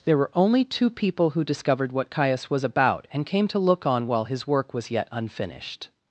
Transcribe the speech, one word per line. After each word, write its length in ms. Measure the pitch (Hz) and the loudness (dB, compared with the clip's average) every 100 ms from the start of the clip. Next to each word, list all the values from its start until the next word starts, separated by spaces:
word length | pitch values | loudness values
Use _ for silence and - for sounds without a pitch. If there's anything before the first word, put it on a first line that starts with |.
There 140 | - 147 | 2 2
were 140 | 139 | 2
only 320 | - 196 247 | 2 4 4
two 240 | 254 - 240 | 0 0 -2
people 420 | 233 196 180 165 | 0 -2 2 0
who 120 | 160 | 2
discovered 480 | 156 143 - 131 135 | -2 -2 0 0 0
what 180 | 127 127 | -4 -4
Caius 400 | - 135 127 - | -2 0 0 -2
was 140 | 143 | -2
about, 440 | 131 143 131 87 - | 0 2 2 2 -4
and 100 | 139 | -6
came 240 | 151 196 208 | -2 -2 0
to 100 | 202 | 0
look 260 | 185 180 | 2 2
on 220 | 147 123 120 | 2 0 0
while 180 | 117 | -2
his 220 | 113 131 139 | -2 -6 0
work 260 | 143 131 | -2 0
was 160 | 123 - | -8 -4
yet 180 | 113 - | -4 -4
unfinished. 800 | 117 113 - 95 65 - - - _ _ | -6 -8 -6 -8 -8 -14 -14 -18 _ _